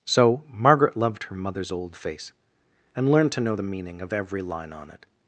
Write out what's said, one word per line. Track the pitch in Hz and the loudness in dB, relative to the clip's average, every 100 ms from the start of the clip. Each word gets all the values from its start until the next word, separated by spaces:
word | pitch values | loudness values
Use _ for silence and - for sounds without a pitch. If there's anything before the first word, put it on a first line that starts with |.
So | - - 120 127 - | 0 4 4 4 -6
Margaret | 107 127 147 143 110 | 2 4 6 4 2
loved | 113 104 | -2 -4
her | - | -10
mother's | 95 95 95 90 | -8 -6 -6 -6
old | 90 90 | -6 -8
face, | 85 87 76 - _ _ _ _ _ _ | -10 -10 -10 -16 _ _ _ _ _ _
and | - 135 | -2 4
learned | 151 151 | 4 4
to | - | 0
know | 113 | -4
the | 104 | -4
meaning | 98 95 90 87 | -4 -6 -10 -10
of | 92 | -6
every | 104 98 98 | -6 -4 -6
line | 90 82 78 | -6 -8 -10
on | 78 76 | -14 -16
it. | 80 _ _ | -20 _ _